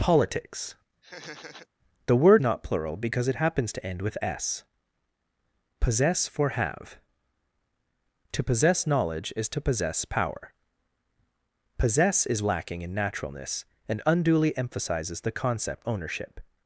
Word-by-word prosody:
Politics. - - +1 1.3
The 120 - +6
word 190 - +9
not 115 -5 0
plural 80 -1 -3
because 120 +4 -2
it 135 - +1
happens 150 -8 0
to - - -9
end 95 0 -7
with 105 +1 -4
s. - - -3 1.1
Possess 135 +9 +2
for 145 -2 0
Have. - - -5 1.3
"To - - -1
possess 160 +9 +3
knowledge 105 - 0
is 110 -1 -1
to 150 - -3
possess 105 - -1
power." - - -4 1.2
Possess 160 - +4
is 115 -3 -1
lacking 85 -4 -2
in 85 +2 -9
naturalness 85 -10 -4 0.2
and 110 0 -3
unduly 160 -2 +4
emphasizes 85 -9 -4
the 115 - -4
concept 120 -3 -3
ownership. 100 -10 -5
120 Hz, 120 wpm, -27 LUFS, 95-145 Hz, 1.3 s, word